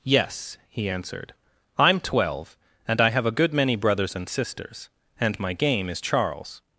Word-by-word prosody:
"Yes," 135 0 +1
he 105 -3 -4
answered, 90 -1 -7 0.4
"I'm - - +7
twelve, - - -2 0.3
and 115 +1 +1
I 115 0 +7
have 125 0 0
a 115 - +2
good 160 +6 +2
many 135 -5 +2
brothers 100 -2 0
and 90 -2 -7
sisters, - - -6 0.3
and 110 -3 0
my 95 -3 -3
game 100 -4 0
is 85 - -6
Charles." - - -2
115 Hz, 170 wpm, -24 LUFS, 95-130 Hz, 0.4 s, I'm